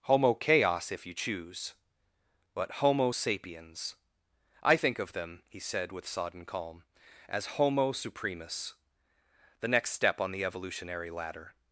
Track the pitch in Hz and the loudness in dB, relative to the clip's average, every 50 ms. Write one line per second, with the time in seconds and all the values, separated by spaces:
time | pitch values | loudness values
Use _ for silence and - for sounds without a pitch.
0 | _ - 135 135 139 123 113 - - - 156 151 107 92 87 85 - - 98 87 | _ 6 6 6 8 4 4 4 4 6 6 6 6 4 2 0 -4 -6 -8 -8
1 | - 90 87 - - 127 107 92 82 87 90 - - - - _ _ _ _ _ | -8 -10 -8 -6 -4 -4 -4 -4 -6 -10 -10 -10 -10 -10 -12 _ _ _ _ _
2 | _ _ _ _ _ _ _ _ _ _ _ 92 92 - - - 143 143 139 139 | _ _ _ _ _ _ _ _ _ _ _ -4 -4 -4 -2 2 4 4 4 4
3 | 131 123 117 - - 127 104 95 - 90 82 82 82 82 80 - - - - _ | 2 2 0 0 -2 -2 -2 -2 -4 -12 -12 -12 -14 -14 -14 -10 -10 -10 -12 _
4 | _ _ _ _ _ _ _ _ _ _ _ _ - 139 160 156 - 135 120 - | _ _ _ _ _ _ _ _ _ _ _ _ 4 4 4 6 4 0 0 0
5 | 101 87 - 95 85 82 87 - _ _ - 98 - - - 98 90 87 95 90 | -6 -4 -4 -6 -6 -6 -10 -16 _ _ -14 -12 -10 -4 -4 -4 -4 -4 -6 -10
6 | - - - 92 87 87 87 87 85 - - 92 85 82 82 85 _ _ _ _ | -10 -6 -4 -4 -4 -4 -6 -10 -12 -8 -6 -6 -6 -8 -12 -16 _ _ _ _
7 | - - - - - - 92 104 - - - - 147 143 139 139 131 135 127 - | -20 -20 -20 -20 -10 -4 -4 -4 -4 -4 2 2 4 4 6 4 2 2 0 -4
8 | - 110 - - - 101 90 82 82 78 - - - - - _ _ _ _ _ | -8 -8 -8 -6 -6 -6 -6 -6 -10 -10 -10 -10 -10 -10 -12 _ _ _ _ _
9 | _ _ _ _ _ _ _ _ _ _ _ _ - 117 123 120 - - - - | _ _ _ _ _ _ _ _ _ _ _ _ 0 4 4 4 4 2 -2 2
10 | 127 101 85 - 101 95 95 98 95 92 95 92 92 92 90 - 90 87 90 87 | 2 2 4 2 -2 -2 -2 -2 -2 -2 -2 -4 -6 -6 -6 -8 -8 -6 -6 -6
11 | 85 85 82 85 82 82 80 80 80 - - _ _ _ | -6 -6 -8 -8 -8 -8 -8 -10 -14 -16 -20 _ _ _